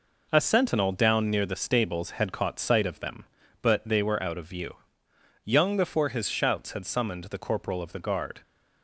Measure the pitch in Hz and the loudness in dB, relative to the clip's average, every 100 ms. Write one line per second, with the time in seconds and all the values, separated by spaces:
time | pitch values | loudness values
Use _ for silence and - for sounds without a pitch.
0 | _ _ _ 156 - 226 262 110 98 92 | _ _ _ 2 4 2 4 2 2 4
1 | 113 110 107 104 95 95 - 123 101 85 | 4 4 2 0 0 -4 0 2 2 -2
2 | 87 - 104 - 95 - - 113 95 - | -4 -2 -4 0 -4 -4 2 2 2 -4
3 | 73 - - _ _ _ 117 107 110 107 | -10 -10 -20 _ _ _ 2 2 2 0
4 | 104 107 90 85 82 87 85 - _ _ | 2 0 -2 -6 -8 -8 -8 -12 _ _
5 | _ _ _ _ - 127 190 202 175 160 | _ _ _ _ 2 4 4 0 0 0
6 | 147 120 - - 135 92 - 104 95 - | 0 -2 -4 0 0 0 -4 -8 -4 -2
7 | 113 90 85 101 - 110 - 92 85 92 | -2 -4 -6 -8 -2 -4 -2 -4 -4 -6
8 | 104 95 71 - - _ _ _ | -2 -2 -2 -10 -18 _ _ _